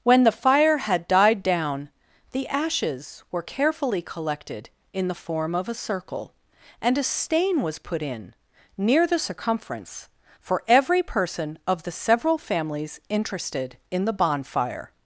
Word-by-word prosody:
When 250 +1 +8
the 225 - +7
fire 290 +7 +5
had 180 -9 -1
died 200 +2 +6
down, 150 -6 -1 0.4
the 265 +1 -3
ashes 285 - -2
were 175 -1 -3
carefully 275 - 0
collected 150 -9 -7 0.2
in 190 -1 -1
the 180 - -3
form 160 -1 -4
of 180 +1 -1
a 235 - -3
circle, 195 -5 -6 0.5
and 250 +3 +3
a 285 - +1
stain 330 +4 +2
was 155 -8 -4
put 165 -3 -5
in, 120 -10 -7 0.4
near 250 +12 +4
the 345 -1 +1
circumference, 225 - -4 0.3
for - - -2
every 275 +10 +6
person 175 - -3
of 185 -3 0
the 175 - -6
several 235 - +2
families 155 - -4
interested 185 -11 -3
in 180 +1 -1
the 225 - 0
bonfire. 145 - -1
190 Hz, 145 wpm, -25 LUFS, 160-260 Hz, 0.5 s, When